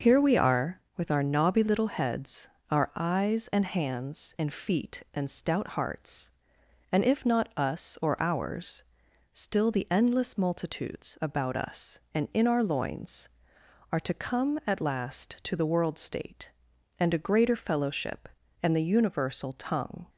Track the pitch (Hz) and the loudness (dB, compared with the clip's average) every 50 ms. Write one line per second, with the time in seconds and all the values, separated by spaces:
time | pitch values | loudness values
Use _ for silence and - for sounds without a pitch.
0 | - 233 247 277 285 285 254 180 - 127 127 123 131 165 185 _ _ _ _ - | 8 8 8 8 6 6 4 6 6 4 4 4 2 -2 -4 _ _ _ _ -6
1 | 170 - 151 143 139 143 143 147 156 180 190 220 214 214 214 208 220 214 - - | -2 0 2 2 2 2 2 4 4 4 4 4 2 4 2 2 0 -2 -2 -2
2 | 143 123 123 131 139 - - - - - _ _ _ _ 147 147 - - - - | -2 -2 -2 -4 -6 -10 -12 -14 -14 -18 _ _ _ _ 2 2 2 0 -2 -4
3 | 170 170 180 190 202 208 220 226 226 - - 202 196 175 - 185 151 131 131 123 | -2 0 0 0 0 0 0 -2 -2 -2 0 0 0 0 -2 -2 -2 -2 -2 -4
4 | 131 139 160 - - - - - 156 147 - - - - 185 151 - - - - | -6 -6 -8 -8 -10 -10 -4 -4 -4 -4 -4 -6 -4 -2 -2 -2 -2 -6 -12 -14
5 | - _ - 147 143 135 - - - - 160 190 - - - - 131 123 76 - | -16 _ -6 -6 -4 -4 -6 -4 -2 0 0 0 -2 -4 -4 -4 -4 -4 -6 -10
6 | _ - - - - - _ _ _ _ _ _ _ _ _ _ _ _ - 185 | _ -12 -12 -12 -12 -16 _ _ _ _ _ _ _ _ _ _ _ _ 0 2
7 | - 247 285 - - 240 233 226 220 - _ - 143 135 147 - - - - - | 4 4 2 2 2 2 2 2 0 -2 _ -2 -2 -2 -2 -4 -8 -10 -6 -2
8 | - 156 135 - - 170 170 127 76 64 - 175 175 - - - _ _ _ _ | 0 0 0 0 0 -2 0 -2 -2 -4 -6 -4 -6 -6 -8 -8 _ _ _ _
9 | _ _ _ _ _ _ _ - - - - 208 214 226 220 196 - - 170 196 | _ _ _ _ _ _ _ -14 -8 -2 0 2 2 2 2 0 0 2 2 4
10 | 240 240 240 254 247 - - - 190 180 175 - - - - - 127 - - - | 4 4 4 2 0 0 -2 0 0 0 0 -2 -6 -8 -6 -6 -6 -6 -6 -8
11 | - - - - 160 147 - 147 131 131 123 110 - - - - - - - - | -12 -14 -6 -6 -6 -2 -2 -2 -2 -2 -2 -4 -4 -4 -6 -8 -8 -10 -12 -16
12 | _ _ - 151 147 - - 214 226 240 240 240 233 185 156 131 - - 67 - | _ _ -4 -4 -4 0 0 2 2 4 4 2 2 0 0 0 -2 -2 -6 -8
13 | - - - - - - _ _ _ _ _ - - - - _ - _ - 160 | -8 -8 -8 -10 -10 -12 _ _ _ _ _ -20 -20 -20 -20 _ -8 _ -4 -2
14 | - - 175 _ - - 247 240 262 285 294 302 - - 196 - - 147 135 127 | -2 -2 -6 _ -4 -4 -2 0 0 0 -2 -2 -2 -2 -2 0 0 -2 -2 -2
15 | 123 131 - - - - - - _ - 185 156 160 156 165 170 170 160 156 - | -4 -6 -6 -8 -8 -10 -10 -12 _ -4 0 0 0 2 2 2 2 0 -2 -4
16 | - - - - - - - _ - - _ _ _ _ _ _ _ _ _ _ | -8 -6 -6 -6 -6 -8 -12 _ -20 -20 _ _ _ _ _ _ _ _ _ _
17 | 175 175 170 156 - - 202 220 233 233 240 - - - 160 147 143 139 - - | 2 2 2 0 0 2 4 6 6 4 2 -2 0 -2 0 0 0 -2 -2 -4
18 | - - - - _ - - _ _ _ _ _ - 165 160 160 160 165 196 233 | -6 -6 -8 -8 _ -20 -20 _ _ _ _ _ 0 2 2 2 2 4 4 4
19 | 233 190 - - 135 135 - - - 131 131 - - - 170 143 127 - - - | 4 2 0 -2 -2 0 -2 -2 -4 -4 -8 -10 -6 -4 -2 -2 -2 -6 -10 -14
20 | 175 - _ | -14 -16 _